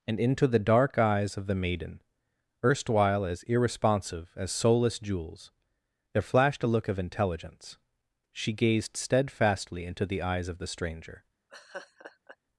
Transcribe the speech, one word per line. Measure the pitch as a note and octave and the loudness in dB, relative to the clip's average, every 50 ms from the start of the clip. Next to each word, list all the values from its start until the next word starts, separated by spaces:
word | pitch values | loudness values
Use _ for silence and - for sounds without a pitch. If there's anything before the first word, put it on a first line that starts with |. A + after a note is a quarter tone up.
| _ | _
And | - A2 F#2+ | -4 -2 0
into | A#2 B2 C3+ - D3 | 2 0 2 2 2
the | C3 A#2 A2 | 2 2 2
dark | G2+ A2+ A2 A#2+ C3+ C#3 - | 4 6 6 6 4 4 2
eyes | - A2+ G#2+ G#2 G2+ G#2 G2 - | 2 2 4 4 2 0 -2 -4
of | G#2 G2 | -6 -4
the | G2 G2 | -2 -2
maiden, | F#2+ F2+ F2 F2+ E2 - F2+ F2 - _ _ _ _ _ _ _ _ _ _ _ _ - | -2 0 -2 -2 -4 -6 -10 -12 -16 _ _ _ _ _ _ _ _ _ _ _ _ 0
erstwhile | B2 C#3 - - - A#2 G#2 G2+ G2 G2 G2+ G2 | 0 0 0 -2 0 2 4 4 4 2 0 -2
as | F2 F2 - - | -2 -4 -6 -4
irresponsive | - A#2+ A#2+ B2 A2+ - - - A2 G#2 G2 - - F2 E2 E2 - _ | 0 2 2 2 0 0 0 2 2 2 2 -2 -6 -10 -10 -12 -12 _
as | - F#2+ F2+ | -8 -6 -6
soulless | - - - A#2 A#2 A#2+ A#2+ A#2 - - | -4 0 4 4 4 4 2 0 -2 -4
jewels, | G#2+ G2+ G2 F2+ D#2+ F2 F2+ - - - _ _ _ _ _ _ _ _ _ _ _ _ | -6 -4 -4 -4 -6 -10 -14 -18 -20 -20 _ _ _ _ _ _ _ _ _ _ _ _
there | _ A2 | _ -2
flashed | - - - B2+ C3+ C#3+ C#3 - | -2 2 2 4 4 2 0 -2
a | - | -2
look | A#2+ A2+ A2+ - - | 0 0 0 0 -2
of | G2 F#2+ | -4 -4
intelligence. | F2+ E2+ - - G#2+ F#2 E2+ D#2 - E2 - _ - - - _ _ _ _ _ _ _ _ _ _ _ | -6 -6 -2 -2 -2 -2 -2 -6 -8 -16 -18 _ -20 -20 -20 _ _ _ _ _ _ _ _ _ _ _
She | _ - - A#2+ | _ -6 -6 -6
gazed | A2 G#2+ A#2+ A2+ A2+ A2 G#2 - - | 0 2 2 2 4 2 0 -4 -8
steadfastly | - - - B2+ B2+ C#3 C3+ - - A#2 G#2+ G2 - - - F2+ F2 F2 | -10 -4 0 2 2 2 0 0 2 4 4 4 0 -4 -10 -10 -10 -8
into | F2+ F2 - G#2 | -8 -4 -4 -4
the | F2+ G2 F2+ | -2 -2 -2
eyes | E2+ F2+ F2+ F2+ F2+ F2+ | -2 -2 -2 -2 -4 -6
of | E2+ F2+ | -8 -8
the | F#2+ | -10
stranger. | - - - F2+ E2 E2 E2 - - - - _ _ _ _ _ _ - - - _ - - - _ _ _ - - _ _ _ - - _ _ _ _ | -12 -8 -6 -6 -6 -6 -10 -14 -18 -20 -20 _ _ _ _ _ _ -20 -20 -20 _ -18 -18 -18 _ _ _ -20 -20 _ _ _ -20 -20 _ _ _ _